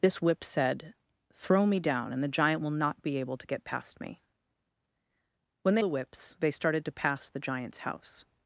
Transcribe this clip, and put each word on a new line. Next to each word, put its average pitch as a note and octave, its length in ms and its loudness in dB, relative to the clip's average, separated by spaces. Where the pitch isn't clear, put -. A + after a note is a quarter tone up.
This F#3 200 2
whip E3 220 2
said," C3+ 500 -2
Throw G3 320 4
me G3+ 140 4
down B2 340 0
and C3 120 0
the C#3+ 40 0
giant D#3 340 2
will D3+ 100 -2
not D3+ 300 0
be C#3 160 -2
able C3 200 -4
to - 100 -16
get - 160 -4
past - 360 -8
me.' - 220 -12
When F#3+ 140 4
they A3 80 4
the G#3 100 2
whips, - 500 -6
they D#3 120 2
started D#3 340 0
to D#3 60 -4
pass - 380 -2
the - 100 -10
giant's B2+ 400 -6
house. - 460 -10